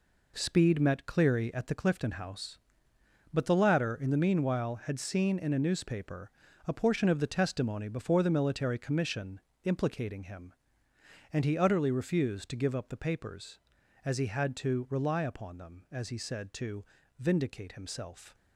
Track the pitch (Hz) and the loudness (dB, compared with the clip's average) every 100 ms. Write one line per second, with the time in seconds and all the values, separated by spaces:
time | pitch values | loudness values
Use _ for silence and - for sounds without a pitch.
0 | _ _ _ - - 175 170 156 143 135 | _ _ _ -8 2 4 6 6 4 2
1 | - - 151 120 117 123 - - 185 180 | -2 4 4 4 0 -4 -6 0 0 0
2 | 117 98 92 98 - - _ _ _ _ | -4 -4 -10 -10 -14 -16 _ _ _ _
3 | _ _ _ 156 156 175 208 156 120 117 | _ _ _ -2 2 4 6 4 2 0
4 | 135 143 180 185 131 127 117 120 - 139 | 0 2 4 4 2 0 -2 -4 -6 -6
5 | - 190 190 190 156 139 151 185 - 107 | -2 0 2 0 0 2 2 0 -4 -8
6 | - 92 92 _ - _ - - 226 220 | -8 -12 -12 _ -20 _ -6 0 2 4
7 | 196 156 143 - 185 - 120 104 104 117 | 4 4 0 0 0 0 -2 -2 -4 -6
8 | - 170 180 156 143 135 131 120 - 151 | 2 4 4 4 2 0 -2 -2 -2 -2
9 | 170 - 95 95 _ _ 180 180 175 - | 0 -4 -8 -12 _ _ -2 0 0 -2
10 | 110 98 92 95 90 _ _ _ _ _ | -6 -6 -10 -14 -14 _ _ _ _ _
11 | - - - 156 143 160 190 190 143 127 | -20 -20 -4 0 0 4 4 4 2 0
12 | - 175 127 101 - 120 135 127 - 123 | 0 2 2 -2 -8 -2 0 0 -6 -6
13 | 160 165 107 92 - - _ _ _ _ | -4 -4 -6 -12 -16 -18 _ _ _ _
14 | 139 127 131 117 139 127 135 127 123 135 | -4 -2 -2 0 -2 0 0 0 -2 -2
15 | 143 160 147 - 95 87 85 90 _ 131 | 0 0 -2 -6 -12 -12 -14 -18 _ -8
16 | 113 117 - 117 101 - 120 101 - _ | -6 -8 -6 -8 -8 -8 -8 -8 -12 _
17 | _ - 131 180 135 - 92 - 92 - | _ -4 0 2 0 -6 -14 -12 -12 -10
18 | 90 - - _ _ | -12 -14 -20 _ _